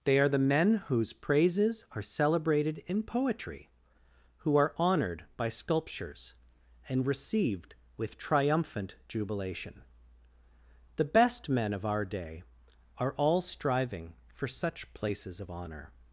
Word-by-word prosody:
They 135 -1 +5
are 140 +1 +6
the 140 -1 +2
men 145 +11 +5
whose 115 -5 +1
praises 195 +9 +3
are 105 - -6
celebrated 155 +5 +1
in 200 +5 -1
poetry, 215 - -3 0.7
who 150 - +1
are 145 +1 +5
honored 150 - +1
by 115 -2 -1
sculptures 115 - -3 0.6
and 130 0 0
received 135 - 0 0.2
with - - -6
triumphant 145 - +1
jubilation. 100 - -6 1.1
The - - +2
best 235 +4 +4
men 115 -6 +1
of 100 +1 -6
our 105 0 0
day 90 -4 -8 0.5
are 130 +3 -1
all 155 +5 +3
striving 125 - -2 0.2
for 65 - -5
such - - -4
places 100 -3 -4
of 100 -3 -10
honor. 80 -4 -11
135 Hz, 125 wpm, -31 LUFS, 100-160 Hz, 1.1 s, are